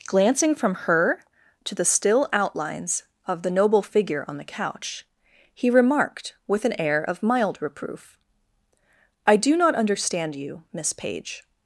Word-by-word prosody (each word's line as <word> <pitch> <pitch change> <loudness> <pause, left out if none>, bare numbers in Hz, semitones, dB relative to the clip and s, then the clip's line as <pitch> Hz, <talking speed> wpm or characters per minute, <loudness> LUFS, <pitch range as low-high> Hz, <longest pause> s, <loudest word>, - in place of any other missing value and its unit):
Glancing 260 +11 +3
from 225 -9 -1
her 175 - +1 0.4
to 210 - -6
the 180 -3 -2
still 220 +9 +4
outlines 175 -4 -2 0.2
of 185 -2 -5
the 185 - -2
noble 205 +3 +4
figure 190 -8 -1
on 145 - -9
the - - -12
couch, - - -8 0.5
he 250 - 0
remarked 255 +3 +2
with 205 +4 -1
an 225 -7 -1
air 150 -1 +1
of 180 +3 -6
mild 245 +3 0
reproof: - - -10 1.1
"I 210 0 +8
do 280 +9 +3
not 335 -2 +4
understand 200 -8 -1
you, 145 +5 -11
Miss 165 -3 -1
Page. - - -9
200 Hz, 150 wpm, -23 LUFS, 170-245 Hz, 1.1 s, I